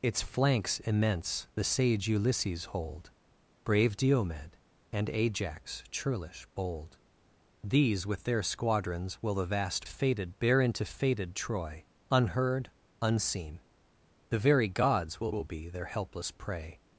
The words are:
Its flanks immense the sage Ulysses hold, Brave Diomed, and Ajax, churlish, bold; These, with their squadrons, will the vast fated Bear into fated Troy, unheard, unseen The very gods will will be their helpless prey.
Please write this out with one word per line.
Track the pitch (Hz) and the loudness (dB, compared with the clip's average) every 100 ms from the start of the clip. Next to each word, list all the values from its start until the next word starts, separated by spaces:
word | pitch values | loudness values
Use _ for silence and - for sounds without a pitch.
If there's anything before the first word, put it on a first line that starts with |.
Its | 127 - | 0 -2
flanks | - - 139 123 - - | -4 2 4 4 0 -4
immense | - 107 110 90 - - - | 0 4 4 2 -2 -8 -6
the | - | -4
sage | 101 - 127 110 104 | 0 2 2 2 2
Ulysses | 107 110 - 101 85 | 2 2 0 -2 -4
hold, | - 92 80 76 - _ _ _ _ _ | -6 -6 -6 -8 -14 _ _ _ _ _
Brave | - 104 113 | 2 4 4
Diomed, | 101 131 135 92 78 - - _ _ _ | 4 2 4 2 -4 -10 -18 _ _ _
and | 104 107 | -2 0
Ajax, | 107 117 104 92 76 - - - | 2 0 0 -4 -6 -12 -12 -10
churlish, | - 139 113 85 - - | -4 -2 -2 -6 -12 -12
bold; | - 92 82 80 - _ _ _ _ _ _ | -4 -4 -4 -10 -18 _ _ _ _ _ _
These, | 101 131 131 98 95 | 0 4 4 2 -2
with | 98 | -4
their | - 117 | 0 -2
squadrons, | 95 - 117 107 95 87 92 - | -2 -2 0 0 0 -4 -4 -4
will | 110 | -2
the | 98 | 0
vast | 90 101 92 - | 0 0 -2 -4
fated | - - 139 107 90 - | -8 -2 0 0 -4 0
Bear | 117 131 | 2 4
into | 127 - | 2 0
fated | 107 - 135 110 90 | -6 -2 0 0 -4
Troy, | 90 - 104 82 80 - _ _ | -6 -4 -4 -4 -10 -16 _ _
unheard, | 131 113 101 127 131 127 _ _ _ | 2 4 2 0 0 -4 _ _ _
unseen | 110 113 - 98 78 82 _ _ _ _ _ _ _ | 0 2 0 -4 -8 -14 _ _ _ _ _ _ _
The | 113 | 2
very | 120 143 107 | 4 4 4
gods | 90 131 110 82 - | 2 2 2 -2 -6
will | 110 | -4
will | 104 | -4
be | 78 82 82 | -4 -8 -8
their | 87 | -8
helpless | 85 110 95 90 - | -4 -4 -4 -6 -8
prey. | - - 87 80 - _ | -8 -6 -6 -8 -16 _